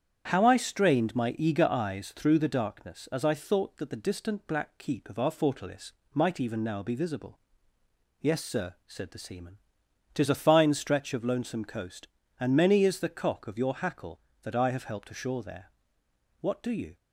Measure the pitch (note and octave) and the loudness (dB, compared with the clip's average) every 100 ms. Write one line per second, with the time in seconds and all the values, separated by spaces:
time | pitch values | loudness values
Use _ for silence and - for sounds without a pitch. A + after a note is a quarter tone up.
0 | _ _ - F3+ A3+ B3+ - - G3 C3 | _ _ 0 6 6 6 2 2 4 4
1 | A2+ - A#2 - D#3+ D3+ D#3+ B2+ G#2 G2 | 2 0 -2 0 0 4 2 2 -2 -6
2 | G2 - D3 D#3 D3 C3 G#2 - F#2 - | -10 -2 4 4 4 -2 -4 -8 -18 -16
3 | - C3 D#3 D3 - G3+ F#3+ - D3 A#2 | -8 -2 0 -2 0 0 0 -8 -10 -6
4 | F3+ G3+ - G#3 - D#3 - _ - A2+ | -4 -4 -6 -6 -4 -6 -6 _ -6 -6
5 | - - C#3 - D3+ - F2+ F#2 - _ | -6 -2 -2 0 -2 -2 -12 -14 -18 _
6 | _ C#3 F3+ E3+ A#2+ A2+ A2+ G2+ G2+ A#2+ | _ 0 0 0 -4 -2 -4 -4 -4 -4
7 | E3+ C3 F#2+ - _ _ _ _ _ _ | -4 -6 -10 -20 _ _ _ _ _ _
8 | _ _ C#3 D#3+ - A#2+ F2 - _ - | _ _ -2 -2 -2 -4 -6 -10 _ -12
9 | F#2 - - F2+ F2 G2+ _ _ _ _ | -12 -12 -14 -14 -16 -20 _ _ _ _
10 | _ - C#3 C#3 - D#3+ D#3 C#3+ - C#3+ | _ -2 0 4 6 8 6 2 0 -2
11 | - B2+ A#2+ B2+ A#2+ A2+ G#2 A2+ F#2 - | -2 -4 -2 -4 -4 -8 -8 -8 -10 -14
12 | - _ _ _ B2+ C3+ F#3 G3+ F#3+ F3+ | -20 _ _ _ 2 4 6 6 4 0
13 | E3 - E3+ - - G2+ C3 C3 F3+ - | -6 -2 -4 -4 -8 -4 -2 -2 -6 -8
14 | F2 E2 _ _ A2 A#2 B2+ B2+ - G#2 | -16 -16 _ _ -4 0 0 -2 -6 -10
15 | - G#2 B2 B2+ G2+ F2+ - _ _ _ | -10 -8 -6 -6 -8 -14 -18 _ _ _
16 | _ _ _ _ F3 - A#3+ G#3+ E2+ E2+ | _ _ _ _ -6 -4 -6 -6 -8 -14
17 | _ | _